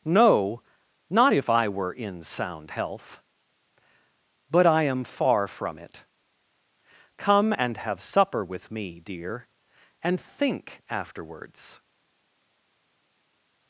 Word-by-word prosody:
'No; 155 Hz, -, +5 dB, 0.5 s
not 240 Hz, -, +6 dB
if 135 Hz, -, +2 dB
I 115 Hz, -1 st, +4 dB
were 95 Hz, -2 st, -3 dB
in 100 Hz, -8 st, -9 dB
sound 80 Hz, -1 st, -6 dB
health. -, -, -8 dB, 1.3 s
But 175 Hz, +1 st, +6 dB
I 160 Hz, -1 st, +5 dB
am 130 Hz, -3 st, 0 dB
far 100 Hz, -4 st, +1 dB
from -, -, -7 dB
it.' -, -, -19 dB, 1.1 s
'Come 205 Hz, +2 st, +4 dB
and 125 Hz, -, -1 dB
have 105 Hz, -5 st, -5 dB
supper 195 Hz, 0 st, +2 dB
with 90 Hz, -1 st, -11 dB
me, 100 Hz, -6 st, -8 dB
dear, 90 Hz, +6 st, -9 dB, 0.6 s
and 180 Hz, +1 st, +1 dB
think 285 Hz, -1 st, -4 dB
afterwards. -, -, -9 dB
120 Hz, 105 wpm, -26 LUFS, -, 1.3 s, not